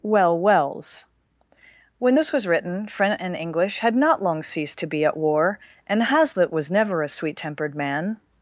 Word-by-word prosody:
Well, 200 -5 +4
wells. 205 +3 +1 0.9
When 250 +1 +4
this 310 +2 +3
was 270 -11 0
written 180 +4 -1
French 200 -1 0
and 180 0 -6
English 170 +4 -2
had 230 +1 +1
not 305 -1 +4
long 165 -4 -1
ceased 150 -3 -2
to 170 - -4
be 155 -1 -2
at 155 - +1
war, 155 +6 +1 0.3
and 210 +3 +2
Hazlitt 270 - +3
was 155 -1 -2
never 195 -5 +1
a 150 - -3
sweet 155 +1 -2
tempered 150 -2 -6
man. 150 +9 -4
180 Hz, 180 wpm, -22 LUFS, 155-215 Hz, 0.9 s, Well